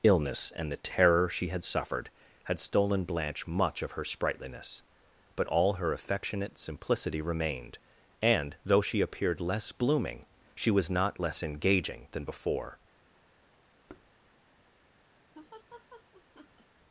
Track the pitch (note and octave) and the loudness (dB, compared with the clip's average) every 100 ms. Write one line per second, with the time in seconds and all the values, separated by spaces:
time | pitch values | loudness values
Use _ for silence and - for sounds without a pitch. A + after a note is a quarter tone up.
0 | A2 F2+ C#2 C2 - - D#2 C#2+ - - | 8 6 2 -4 -6 -6 -6 -4 -4 6
1 | F2+ E2+ F2+ - F2 F#2 - - - B1+ | 6 6 2 -2 -4 -2 -2 -2 -2 -8
2 | - _ - _ - F#2 - G2+ G2+ G2 | -8 _ -20 _ -6 -4 2 2 4 0
3 | E2+ E2+ D2+ - - F2 F2 - D#2+ - | 0 -2 -4 -6 -4 0 0 0 -6 -4
4 | D2 - D#2+ - C2 B1 - - _ _ | -4 0 -2 -2 -10 -12 -12 -14 _ _
5 | _ _ _ - F#2 E2 F#2 F#2+ F2 D2 | _ _ _ -4 0 4 2 2 -2 -2
6 | - G2 - G2+ G2 - - D2+ - B2 | -4 -4 -4 -4 -6 -6 -10 -10 -2 -2
7 | F2 D#2 D#2 E2 D#2+ C2 A#1+ - _ _ | 0 -4 -4 -2 -2 -4 -10 -18 _ _
8 | _ _ A2+ G2 D2 - G2 G2+ G2+ G#2 | _ _ 2 2 -2 -8 4 4 4 0
9 | F2+ - F#2+ E2+ F2 G#2+ - - B2 D3+ | 0 0 0 0 -2 -2 -4 -2 0 2
10 | D#2 B1 - _ _ - A#2 G2 E2+ F2+ | 0 -6 -16 _ _ -2 4 4 4 2
11 | G2 - E2+ - D#2+ D2+ F#2+ G2 D#2+ A#1 | 0 0 -4 -2 -6 0 2 2 0 -10
12 | A#1 D#2+ D2 - E2+ C#2 A1+ - _ _ | -10 -8 -8 -4 -2 -2 -4 -14 _ _
13 | _ _ _ _ _ _ _ _ _ - | _ _ _ _ _ _ _ _ _ -20
14 | _ _ _ _ _ _ _ _ _ _ | _ _ _ _ _ _ _ _ _ _
15 | _ _ _ D#4 D#4 A4 _ A#4 _ A#4 | _ _ _ -20 -20 -20 _ -20 _ -20
16 | _ F#4+ _ C#4 D4 _ _ _ _ | _ -20 _ -20 -20 _ _ _ _